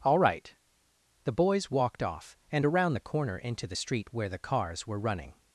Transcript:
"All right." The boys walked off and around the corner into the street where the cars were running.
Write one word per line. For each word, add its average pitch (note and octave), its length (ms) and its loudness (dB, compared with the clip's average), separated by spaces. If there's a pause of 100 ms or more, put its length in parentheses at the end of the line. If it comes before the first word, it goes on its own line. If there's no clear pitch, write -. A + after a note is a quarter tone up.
"All C#3+ 140 6
right." G#2 380 2 (680)
The C#3+ 60 0
boys F#3+ 380 2
walked C3 320 0
off F2 340 -6 (160)
and D3 140 2
around E3 320 4
the G2+ 60 -2
corner C#3 380 -4
into A#2+ 280 -6
the F#2 100 -8
street - 380 -4
where A2+ 160 -2
the F#2 100 -6
cars F2 480 -2
were G#2 140 -4
running. G2 360 -4 (200)